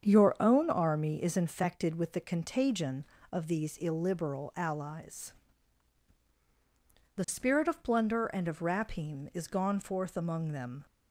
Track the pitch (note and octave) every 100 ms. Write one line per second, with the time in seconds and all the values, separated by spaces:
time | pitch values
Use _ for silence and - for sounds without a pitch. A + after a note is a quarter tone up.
0 | G#3 G#3 G3+ - G#3 C4 E4 - E3 D3+
1 | D3+ D#3 F3 F#3 E3+ - F3+ - E3+ E3
2 | E3+ F3 - E3+ D#3+ B3+ C4+ G3 C#3+ C3
3 | - - - F3+ D#3+ E3 D#3 - E3+ D#3+
4 | F3 F3+ D#3+ C3+ D3 - E3 D3+ D3 D#3
5 | D#3+ - - - _ _ _ _ _ _
6 | _ _ _ _ _ _ _ _ _ _
7 | _ - F3+ - B3+ C#4+ D#4+ D#4+ - A3+
8 | A3 A3+ A3+ F#3+ E3+ D3+ E3 F#3 G#3+ -
9 | D3+ C#3 D3 E3+ D#3+ F#3+ F#3+ G3+ - F#3
10 | F#3 - E3+ E3 D#3+ D3 B2 C3 - _
11 | _